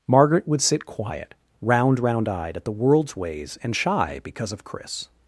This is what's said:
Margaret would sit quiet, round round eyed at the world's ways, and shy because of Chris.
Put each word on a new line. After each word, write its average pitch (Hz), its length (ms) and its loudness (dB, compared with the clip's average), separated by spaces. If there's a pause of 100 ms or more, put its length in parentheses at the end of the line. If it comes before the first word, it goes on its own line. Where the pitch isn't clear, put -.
Margaret 147 400 6
would 147 140 0
sit - 260 0
quiet, - 480 -10 (260)
round 123 380 4
round 117 300 0
eyed 85 260 -4
at 87 100 -10
the 113 60 -4
world's 135 460 2
ways, 78 460 -8
and 117 120 -4
shy 95 480 -2
because 107 300 -8
of - 100 -14
Chris. - 460 -14 (180)